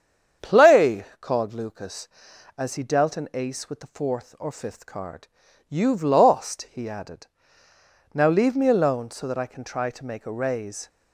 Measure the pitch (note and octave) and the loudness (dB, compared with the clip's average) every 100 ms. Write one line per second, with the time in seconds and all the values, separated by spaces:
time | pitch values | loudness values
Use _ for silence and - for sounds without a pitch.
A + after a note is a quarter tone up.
0 | _ _ _ _ - G#3 D#4+ C4+ C#3+ G2+ | _ _ _ _ 2 8 10 8 4 0
1 | - _ - B2 A2 A#2 A2 - G2 - | -12 _ -4 -2 -2 -8 -12 -12 -14 -14
2 | - _ - - - - C3 - B2+ C#3+ | -18 _ -20 -20 -20 -10 -8 -8 -2 0
3 | D#3 D#3+ D3 C3 B2+ - - C#3+ - - | 0 -2 -10 -8 -8 -10 -12 -14 -16 -8
4 | C#3+ B2 - _ D3+ - A2 - - G#2 | -4 -4 -8 _ -12 -10 -12 -12 -16 -12
5 | F#2 D#2+ - _ _ _ _ D3 B3 A3 | -12 -14 -20 _ _ _ _ -2 -2 0
6 | D3+ C#3 A#3+ - - - - - A2+ G#2 | 2 6 6 4 -6 -16 -14 -10 -10 -10
7 | F2+ E2 - _ _ _ _ _ _ _ | -12 -18 -20 _ _ _ _ _ _ _
8 | _ C#3+ D#3 E3+ B3+ C4 C4 A3 D3+ B2+ | _ 2 2 4 2 2 2 4 2 0
9 | A#2 - C3+ B2+ B2+ - B2 B2+ B2 - | -8 -12 -8 -6 -6 -10 -10 -6 -6 -6
10 | C3 A2 A#2+ A2 C3 A#2+ G#2 G#2 - _ | -12 -10 -10 -4 -4 -4 -8 -14 -18 _
11 | _ | _